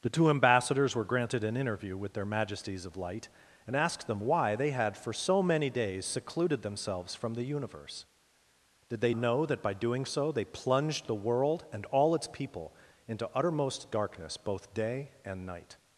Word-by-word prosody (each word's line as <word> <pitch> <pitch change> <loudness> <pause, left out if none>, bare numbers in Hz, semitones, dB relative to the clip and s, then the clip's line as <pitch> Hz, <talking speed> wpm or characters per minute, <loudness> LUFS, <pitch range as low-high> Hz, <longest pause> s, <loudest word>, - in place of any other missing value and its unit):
The - - 0
two 160 -1 +6
ambassadors 130 0 +6
were 115 - +1
granted 120 +1 0
an 110 +1 -1
interview 105 -7 -3
with 100 0 -7
their 105 -3 -4
Majesties 100 -3 -3
of 95 - -13
Light 95 +4 -7 0.4
and 125 - -3
asked 160 0 +1
them 115 -3 -2
why 105 0 +3
they 145 +6 +1
had 110 -6 0
for 110 +2 -6
so 185 - +3
many 155 -5 +3
days 95 -7 -2
secluded 165 - -1
themselves 100 -3 -5
from 115 -1 -5
the 120 - -3
Universe? 120 - -7 0.8
Did 115 -2 -6
they 120 -1 +4
know 120 +6 +2
that 145 - -2
by 100 - 0
doing 120 +6 -1
so 145 +5 0
they - - -1
plunged 135 +3 0
the 115 - 0
world 125 - +1
and 105 -2 -8
all 145 +7 +5
its 160 - -1
people 135 -1 -9 0.3
into 115 0 -5
uttermost 150 -6 0
darkness 105 -3 -4
both 100 -1 -7
day 125 +5 -3
and 95 -1 -8
night? 90 -2 -13
120 Hz, 185 wpm, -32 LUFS, 105-140 Hz, 0.8 s, two